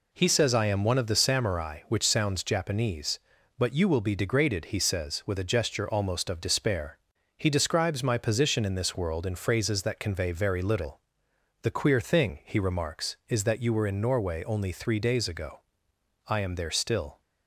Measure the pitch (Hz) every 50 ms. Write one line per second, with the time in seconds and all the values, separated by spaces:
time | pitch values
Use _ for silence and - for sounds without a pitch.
0 | _ _ _ - 180 175 - - 156 127 120 117 107 104 101 98 101 110 127 135
1 | 123 110 107 - - - 135 131 120 101 90 85 80 78 73 76 - - 117 104
2 | - - - 117 104 101 98 87 - - 113 95 - - 101 104 117 110 87 76
3 | 73 - - - _ _ _ _ _ _ _ - 120 123 131 151 202 202 156 120
4 | 101 110 101 92 101 95 - 135 156 151 104 85 - - - 95 - - - 87
5 | 78 73 - - - - 101 95 92 90 - 117 107 - - - 101 - 110 104
6 | 101 95 90 87 - - 92 82 - 90 - - - 117 98 80 73 73 - _
7 | _ _ _ _ _ _ _ _ - 156 139 143 - - - 165 165 170 151 117
8 | 131 131 120 120 - 120 107 110 151 - - 127 107 98 95 92 90 - - -
9 | 90 80 80 82 87 95 87 - - - 117 113 104 107 107 101 - 110 - _
10 | - 107 95 87 92 90 87 82 104 101 92 90 92 98 110 95 82 71 - _
11 | _ _ _ _ _ _ _ _ _ _ _ _ - 113 - - - 151 139 120
12 | - - - 170 139 92 73 - _ - - 107 95 95 90 90 82 76 - -
13 | - - - _ _ _ 127 110 95 117 113 - 120 117 110 110 107 101 98 98
14 | 107 123 131 123 101 90 82 80 - 120 107 107 98 92 87 - - 123 110 107
15 | 104 120 127 123 107 - 82 80 78 67 - - _ _ _ _ _ _ _ _
16 | _ _ _ _ _ - 107 107 98 92 90 85 85 78 - - - - 117 98
17 | 76 73 - _ _ _ _ _ _